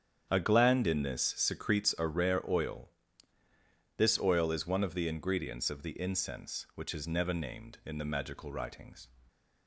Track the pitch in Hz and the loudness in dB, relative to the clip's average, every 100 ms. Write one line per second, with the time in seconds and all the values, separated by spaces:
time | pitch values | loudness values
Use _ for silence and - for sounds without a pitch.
0 | _ _ _ 95 85 110 123 127 95 78 | _ _ _ 0 6 6 6 6 2 2
1 | 69 64 - - - 92 - 104 - - | 0 -2 -4 -2 -4 -2 2 2 2 0
2 | 82 78 90 92 - 87 69 53 - _ | 0 2 2 2 2 0 0 -4 -14 _
3 | _ - _ _ _ _ _ _ _ - | _ -20 _ _ _ _ _ _ _ 2
4 | 110 - 95 87 82 80 85 95 98 87 | 2 4 4 4 4 0 0 0 0 0
5 | 82 80 87 95 69 60 - 71 80 - | -2 -2 0 0 -2 -4 -4 -4 -6 -4
6 | 92 95 - 58 50 - - - 80 78 | -4 -2 -4 -8 -10 -12 -10 -10 -6 -6
7 | 78 82 87 85 67 55 57 - - 76 | -2 0 0 -2 -4 -8 -14 -14 -8 -4
8 | 73 71 67 71 76 69 60 - 55 - | -2 -2 -4 -8 -8 -6 -6 -8 -18 -18
9 | - - - _ _ _ | -20 -20 -20 _ _ _